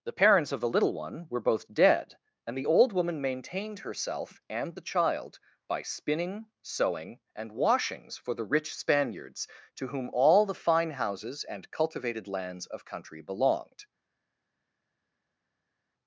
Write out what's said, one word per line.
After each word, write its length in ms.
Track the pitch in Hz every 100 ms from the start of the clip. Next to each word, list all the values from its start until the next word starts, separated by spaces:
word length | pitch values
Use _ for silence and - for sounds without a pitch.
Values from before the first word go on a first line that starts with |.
The 100 | -
parents 380 | - 202 196 147
of 100 | 135
the 80 | 117
little 240 | 165 185
one 340 | 85 78 131 160
were 100 | 120
both 320 | 120 110 -
dead, 440 | 110 185 104 - - _ _ -
and 100 | 131
the 80 |
old 300 | - 175 247
woman 260 | 185 170 160
maintained 600 | 135 131 - 185 214 208
herself 600 | 123 101 - 73 85 - _
and 300 | 110 147
the 60 | 170
child 580 | - 185 165 85 67 - _ _ _
by 140 | 78
spinning, 640 | - - - 151 175 208 220 _
sewing, 580 | - - 101 82 85 117 _
and 200 | - 110
washings 640 | 110 170 247 - 69 - -
for 160 | -
the 100 | 113
rich 320 | 104 147 151 -
Spaniards, 720 | - 143 135 90 67 - - - - -
to 120 | 127
whom 220 | 139 123
all 340 | 120 139 190 208
the 80 |
fine 380 | 185 - 165 165
houses 540 | 135 110 101 113 143 -
and 260 | 101 -
cultivated 560 | - 160 147 120 110 101
lands 380 | 95 92 90 -
of 180 | 104
country 380 | - 92 - 78
belonged. 640 | 78 98 131 82 - - - _ _ _ _ _ _ _ _ _ _ _ _ _ _ _ _ _ _ _ _ _